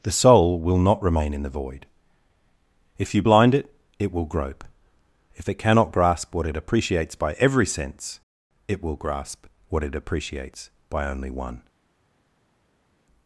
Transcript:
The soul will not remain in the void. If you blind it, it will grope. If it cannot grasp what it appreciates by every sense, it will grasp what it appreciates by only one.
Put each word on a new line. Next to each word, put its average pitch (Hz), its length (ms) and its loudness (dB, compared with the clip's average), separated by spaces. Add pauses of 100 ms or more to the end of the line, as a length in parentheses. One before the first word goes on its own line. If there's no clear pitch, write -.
The 107 80 -4
soul 90 480 6
will 87 200 2
not 98 240 2
remain 80 300 0
in 71 100 -8
the 69 60 -8
void. 67 360 -12 (1120)
If - 160 -4
you 101 80 2
blind 113 340 8
it, - 180 -2 (280)
it 98 120 -2
will 85 140 -4
grope. 73 380 -6 (720)
If - 120 -12
it 98 80 -6
cannot 110 360 2
grasp 87 420 0
what 80 140 -4
it 73 80 -6
appreciates 85 600 -2
by 78 180 -4
every 135 320 2
sense, - 540 -10 (480)
it 95 140 -6
will 78 140 -6
grasp 71 500 -10 (240)
what 78 140 -4
it 71 120 -8
appreciates - 760 -10 (200)
by 73 160 -6
only 67 240 -8
one. 64 320 -12 (1600)